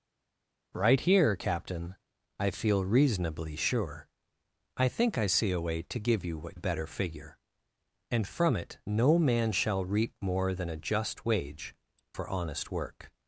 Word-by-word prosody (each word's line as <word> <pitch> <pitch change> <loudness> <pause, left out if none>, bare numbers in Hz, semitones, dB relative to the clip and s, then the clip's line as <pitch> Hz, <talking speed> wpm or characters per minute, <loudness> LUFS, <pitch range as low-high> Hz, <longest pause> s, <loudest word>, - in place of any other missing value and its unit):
"Right 120 +7 +5
here, 175 - +5
Captain, 90 0 -4 0.4
I 100 0 +2
feel 100 -1 +1
reasonably 90 - +1
sure. 80 - -1 0.7
I 130 0 +3
think 230 - +1
I 105 - +1
see 95 +2 +3
a 90 -2 -1
way 80 0 -3
to 120 - -5
give 110 -4 +1
you 85 -2 -4
what 85 +4 -10
a 90 - -18
better 80 -4 -2
figure; 80 -4 -6 0.7
and 110 -5 0
from 170 -8 +2
it 85 - -8
no 120 - +4
man 120 -7 +3
shall 95 -1 +1
reap 105 +4 0
more 95 -1 -1
than 90 -2 -4
a 80 - -5
just 110 +7 -2
wage 80 -10 -2 0.4
for - - -7
honest 85 -6 -4
work. - - -7
95 Hz, 160 wpm, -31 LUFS, 85-115 Hz, 0.7 s, Right